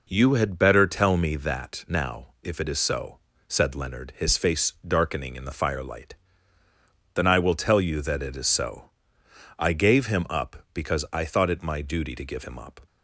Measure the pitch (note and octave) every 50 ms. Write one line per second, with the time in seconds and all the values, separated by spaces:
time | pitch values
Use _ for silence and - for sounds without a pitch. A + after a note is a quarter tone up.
0 | _ _ F#2 G2+ A#2+ C3+ C#3 A#2+ A2 G#2 F#2 F2 F#2 G2 F#2+ G2 G2 F2+ - -
1 | G2+ G2 F#2 F2 E2+ D#2 D2+ C#2+ C#2+ D2+ C2 B1+ B1+ - - - - - E2+ D#2+
2 | C#2 B1+ A1+ A1 B1 - _ _ _ - - - D2+ D2+ C#2+ - - - - B1
3 | - - - _ _ _ _ _ _ _ - - - C#2 C2+ C#2 C2+ B1+ B1 B1
4 | C2 C2 - - E2+ D#2 - - - F2 E2 - - - - _ - F2 F2 E2
5 | E2+ - - D2 C2+ B1+ B1 B1 C2 C2+ - - - C#2+ C#2 C2 C2+ B1+ A1+ A1+
6 | - _ - _ _ _ _ _ _ _ _ _ _ _ _ _ _ _ _ _
7 | _ _ _ - F2+ F#2 F#2 F#2 F2 F#2 E2+ - - - G#2+ G#2 F#2+ E2+ D#2+ D2+
8 | D2 D#2 D2 C#2+ C#2+ C2+ C2+ C2 - - - - B1 A1+ G1+ - - _ _ _
9 | _ _ _ _ _ _ - - - - - - E2 E2+ E2+ D2+ G2 G#2 B2 C#3
10 | B2+ A2 A2 F2+ E2 - E2 D2+ B1 - - - _ _ _ E2 D2+ - E2 D2+
11 | D2 - - E2 E2 D#2+ - G2+ F#2+ F2 F2 D#2 E2 E2 D2+ D2 D2 C#2+ E2+ E2+
12 | D2+ C#2 B1+ - C#2+ C#2 - - - - A#1+ A#1 A1 - _ - - _ _ _